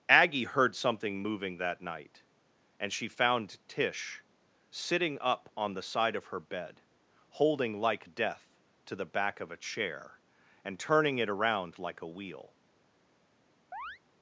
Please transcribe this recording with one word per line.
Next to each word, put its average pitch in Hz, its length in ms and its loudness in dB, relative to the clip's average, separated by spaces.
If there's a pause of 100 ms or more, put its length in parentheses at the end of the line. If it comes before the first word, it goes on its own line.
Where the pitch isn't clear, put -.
Aggie 147 380 8
heard 123 300 4
something 104 460 -2
moving 98 360 -4
that 87 240 -4
night, 82 420 -10 (560)
and 101 120 -4
she 117 160 -4
found 120 600 0
Tish - 560 -4 (460)
sitting 170 520 -2
up - 340 -2
on 104 180 -2
the 92 100 -6
side 113 320 0
of 95 120 -6
her 95 120 -8
bed, 87 420 -8 (500)
holding 131 480 2
like 107 360 0
death - 440 -4 (260)
to - 100 -8
the 92 100 -4
back 101 340 -2
of 85 120 -8
a 82 60 -10
chair 76 600 -6 (440)
and 98 140 -6
turning 151 400 4
it 113 120 2
around 101 500 0
like 87 220 -8
a 87 60 -8
wheel. 85 480 -12 (1700)